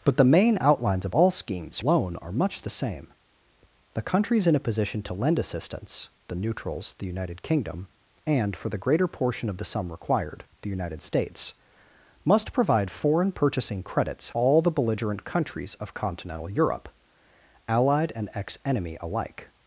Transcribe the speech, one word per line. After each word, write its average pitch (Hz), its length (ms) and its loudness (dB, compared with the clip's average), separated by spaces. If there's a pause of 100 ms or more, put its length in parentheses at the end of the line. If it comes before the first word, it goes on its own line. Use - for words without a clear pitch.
But 131 140 4
the 135 60 8
main 190 380 6
outlines 120 440 2
of 90 100 -4
all 180 180 6
schemes 87 480 -6
loan 107 380 2
are 87 140 -10
much 160 300 -2
the - 80 -6
same, 90 380 -4 (880)
The - 80 -2
countries 208 440 2
in 165 80 6
a 139 60 4
position 107 420 -2
to 92 120 -6
lend 127 260 2
assistance, - 720 -4 (180)
the 87 80 -6
neutrals, 90 640 -4
the 98 80 -4
United 87 340 -6
Kingdom, 95 460 -2 (360)
and, 117 320 0
for - 120 -8
the 101 100 -4
greater 165 300 2
portion 123 420 -2
of 95 80 -6
the 101 60 -6
sum 92 260 -2
required, 85 540 -2 (180)
the 104 80 -4
United 87 320 -4
States, - 520 -2 (680)
must 214 280 2
provide 117 400 2
foreign 170 400 2
purchasing 110 500 0
credits - 500 -2
all 131 280 4
the 165 100 2
belligerent 110 520 0
countries - 520 -4
of - 180 -10
continental 87 560 -6
Europe, 120 400 0 (800)
allied 139 480 2
and 107 180 -4
ex - 300 -4
enemy 90 340 -2
alike. - 520 -6 (160)